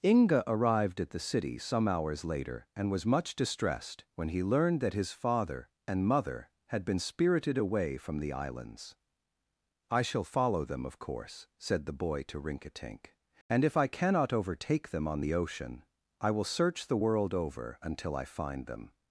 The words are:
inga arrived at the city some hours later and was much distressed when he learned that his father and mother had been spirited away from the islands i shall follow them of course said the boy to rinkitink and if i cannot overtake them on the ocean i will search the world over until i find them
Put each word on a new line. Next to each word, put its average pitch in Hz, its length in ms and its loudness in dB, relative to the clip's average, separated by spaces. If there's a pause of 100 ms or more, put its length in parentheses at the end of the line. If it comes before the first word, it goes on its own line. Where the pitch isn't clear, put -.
inga 196 440 8
arrived 110 520 4
at 87 120 -2
the 87 80 -6
city 73 400 -2
some 113 280 2
hours 80 380 0
later 65 400 -4 (100)
and 101 160 0
was 95 140 0
much 135 300 2
distressed - 680 -4 (120)
when 82 140 -4
he 90 120 -2
learned 143 400 2
that 98 140 0
his 98 160 -2
father 107 580 -2 (180)
and 95 200 2
mother 92 420 0 (180)
had 101 160 -4
been 98 140 0
spirited 165 580 0
away 95 420 0
from 76 200 -4
the 73 160 -2
islands 60 600 -8 (960)
i 120 100 4
shall 120 220 0
follow 107 420 2
them 65 220 -4
of 65 100 -10
course - 480 -10 (140)
said 80 260 -2
the 78 80 -6
boy 73 360 -2
to 76 100 -8
rinkitink 71 760 -10 (320)
and 120 160 4
if 156 140 2
i 147 80 6
cannot 175 480 2
overtake 107 560 -2
them 78 180 -2
on 76 140 -2
the 73 140 0
ocean 67 500 -4 (380)
i 107 100 2
will 107 160 0
search - 400 0
the 110 140 0
world 104 340 2
over 69 480 -4
until 78 340 -4
i 65 100 -4
find 69 420 -6
them 57 240 -10 (200)